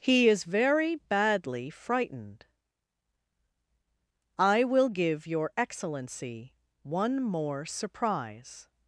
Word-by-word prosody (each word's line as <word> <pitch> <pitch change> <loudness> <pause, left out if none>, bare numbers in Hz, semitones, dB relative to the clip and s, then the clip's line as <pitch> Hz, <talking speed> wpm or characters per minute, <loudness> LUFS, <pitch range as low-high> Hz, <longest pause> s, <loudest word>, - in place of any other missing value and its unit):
He 255 -3 +6
is 210 -5 +5
very 280 - +3
badly 195 - 0
frightened. 135 - -5 1.9
I 200 +5 +6
will 260 +1 +4
give 165 -6 -2
your 160 -2 -2
Excellency 130 - -6 0.3
one 210 - -1
more 155 - -3
surprise." 160 - -5
185 Hz, 90 wpm, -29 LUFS, 140-235 Hz, 1.9 s, He